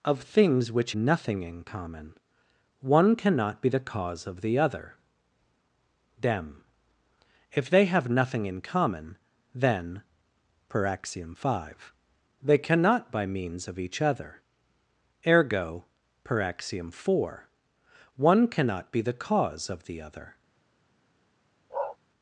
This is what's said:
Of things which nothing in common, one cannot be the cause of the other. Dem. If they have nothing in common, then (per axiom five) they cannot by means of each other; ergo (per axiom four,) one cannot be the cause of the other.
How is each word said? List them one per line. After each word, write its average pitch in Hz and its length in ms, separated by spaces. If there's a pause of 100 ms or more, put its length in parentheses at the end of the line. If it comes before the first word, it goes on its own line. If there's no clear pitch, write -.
Of 143 200
things 131 480
which 120 240
nothing 110 480
in 85 180
common, 82 520 (680)
one 160 340
cannot 131 480
be 131 60
the 127 180
cause 87 400
of 92 160
the 110 160
other. 143 380 (1200)
Dem. 87 440 (920)
If 135 160
they 190 160
have 170 240
nothing 123 360
in 92 140
common, 92 580 (360)
then 98 480 (680)
(per 104 180
axiom 90 500
five) 87 580 (480)
they 143 160
cannot 170 560
by 104 160
means 90 420
of 90 100
each 90 220
other; 139 400 (880)
ergo 107 580 (400)
(per 113 160
axiom 90 500
four,) 127 600 (680)
one 190 320
cannot 113 420
be 113 120
the 123 180
cause 101 480
of 90 160
the 82 160
other. 76 360 (1900)